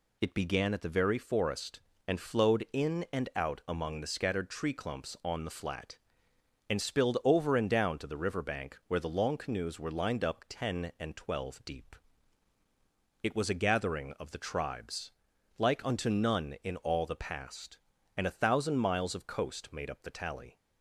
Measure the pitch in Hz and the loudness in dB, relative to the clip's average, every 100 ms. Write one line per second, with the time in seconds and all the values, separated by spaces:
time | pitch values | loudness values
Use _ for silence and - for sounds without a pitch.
0 | _ _ 101 - 90 95 101 101 87 90 | _ _ 0 0 2 2 2 0 0 2
1 | 95 120 - 117 82 69 - - _ _ | 4 2 0 2 2 -2 -8 -14 _ _
2 | - 92 - 113 110 113 113 135 151 165 | -4 -4 0 4 6 6 2 0 0 0
3 | - 131 127 98 80 71 - 82 78 78 | -2 -4 -2 0 -2 -2 -4 -2 -2 -4
4 | 76 - 92 95 92 - 151 135 85 67 | -6 -2 0 0 -4 -4 -4 -4 -8 -8
5 | - - 87 82 80 - 78 69 - - | -10 -8 -4 -2 -4 -6 -6 -6 -10 -20
6 | _ _ _ _ _ _ - 104 - 143 | _ _ _ _ _ _ -4 -2 2 4
7 | 123 123 131 165 151 131 104 113 101 76 | 4 4 6 6 6 2 4 4 4 0
8 | 76 73 92 95 76 69 67 - _ 90 | -6 -2 -2 -2 -4 -6 -8 -16 _ 0
9 | 82 87 117 147 - 104 85 80 80 80 | 0 2 2 0 -2 -2 -2 -4 -4 0
10 | 98 120 87 - - - 117 90 85 _ | 0 2 0 -2 -12 -6 -2 -2 -4 _
11 | 80 - - 78 67 - - 67 - - | -10 -8 -4 -4 -4 -8 -12 -12 -14 -20
12 | _ _ _ _ _ _ _ _ _ _ | _ _ _ _ _ _ _ _ _ _
13 | _ _ 110 107 101 90 101 110 92 78 | _ _ -4 0 0 2 2 2 2 -2
14 | 69 73 80 - - 92 73 62 57 - | -6 -10 -12 -10 -4 -2 -2 -6 -10 -10
15 | - _ _ _ _ - 113 147 139 120 | -10 _ _ _ _ 2 2 2 0 0
16 | 123 101 113 104 73 69 95 90 - 82 | 2 4 4 2 -2 -6 -6 -4 0 0
17 | 80 - - 78 67 - - - _ _ | 0 -4 -6 -8 -8 -14 -16 -20 _ _
18 | _ - 92 - 113 135 147 139 101 90 | _ -2 -2 2 4 4 2 2 2 2
19 | 92 90 - - 92 - - 76 71 - | 0 -4 -6 -4 -2 -4 -12 -10 -8 -10
20 | - - 85 67 62 _ _ _ | -12 -8 -6 -6 -12 _ _ _